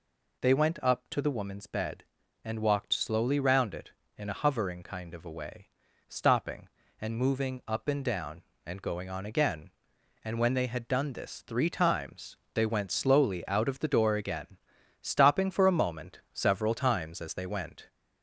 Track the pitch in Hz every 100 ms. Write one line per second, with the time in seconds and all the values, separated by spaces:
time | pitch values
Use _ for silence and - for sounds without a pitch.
0 | _ _ _ _ 127 135 156 170 127 127
1 | _ - 143 123 98 98 - 107 85 87
2 | - _ _ _ 113 110 107 104 _ -
3 | - 110 120 143 135 135 113 82 - _
4 | _ - 104 95 147 127 95 90 - 92
5 | 87 82 82 80 76 - - _ _ _
6 | _ - 143 123 - 65 95 _ _ _
7 | 110 113 131 131 135 127 - 110 - 143
8 | 131 95 76 85 _ _ - 92 95 87
9 | 92 92 101 120 139 78 85 _ _ _
10 | _ _ 110 117 120 131 127 123 120 131
11 | 147 120 - - - 117 170 - 170 90
12 | 71 - - - _ - 110 110 98 -
13 | 131 139 123 92 - 101 117 131 147 123
14 | 110 104 101 82 - - _ _ _ _
15 | - - 139 165 190 - 190 175 95 80
16 | 82 - _ - 107 98 110 113 131 101
17 | 80 82 80 - 92 98 78 - - _
18 | _ _